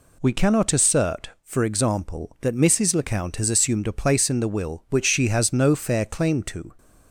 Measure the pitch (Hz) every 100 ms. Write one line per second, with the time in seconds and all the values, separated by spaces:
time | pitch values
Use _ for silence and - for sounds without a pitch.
0 | _ - 131 - 190 220 214 147 - 151
1 | 92 82 - - _ 131 113 104 123 104
2 | 85 80 82 - 131 117 160 - 196 170
3 | - 107 90 - 107 113 - 110 110 -
4 | 139 139 - 127 113 101 82 80 _ 135
5 | - - 120 113 113 127 135 151 - 113
6 | 107 - 160 147 - 87 58 - _ _
7 | _